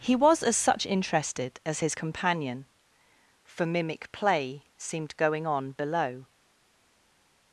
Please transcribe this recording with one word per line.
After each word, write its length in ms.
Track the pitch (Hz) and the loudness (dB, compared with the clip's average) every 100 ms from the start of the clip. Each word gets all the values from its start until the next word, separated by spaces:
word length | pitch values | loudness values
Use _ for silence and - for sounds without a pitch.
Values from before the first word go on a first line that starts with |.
He 120 | - | 2
was 260 | 247 285 330 | 6 6 6
as 160 | 233 226 | 2 2
such 300 | - - - | 2 2 0
interested 720 | 190 190 160 147 - 127 - | 0 2 0 0 -6 -8 -6
as 180 | 160 151 | -6 -2
his 140 | 165 | -2
companion, 760 | - 160 - 180 170 139 123 139 _ _ _ _ _ _ _ | -2 -6 -2 0 0 -4 -6 -12 _ _ _ _ _ _ _
for 220 | _ - | _ -4
mimic 480 | 165 175 165 - - | 0 0 -2 -6 -12
play 520 | - 202 170 131 139 _ _ | 0 2 2 0 -8 _ _
seemed 400 | - 165 156 - | -8 -6 -6 0
going 300 | 156 156 160 | 2 2 -2
on 260 | 143 135 | -2 -4
below. 540 | 135 147 170 143 127 131 _ _ _ _ _ _ _ _ _ _ _ _ | -6 -4 0 -2 -4 -16 _ _ _ _ _ _ _ _ _ _ _ _